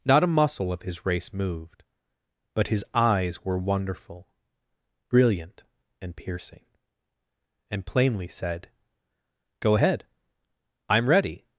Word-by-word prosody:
Not 135 +5 +6
a - - +4
muscle 150 - +2
of 90 - -8
his 90 -1 -8
race 90 -2 -2
moved, 85 -4 -6 0.7
but - - +1
his 105 -2 -1
eyes 95 -7 +2
were 95 -1 -1
wonderful, 95 -2 -4 0.8
brilliant, 110 -9 +3 0.4
and 90 -2 -10
piercing, 90 -1 -10 1.0
and 100 -3 -5
plainly 105 -1 +1
said, 85 -1 -7 0.9
"Go 105 0 +4
ahead, 105 - +3 0.8
I'm 115 +4 +4
ready!" 190 -8 +3
95 Hz, 115 wpm, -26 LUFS, 90-115 Hz, 1.0 s, Not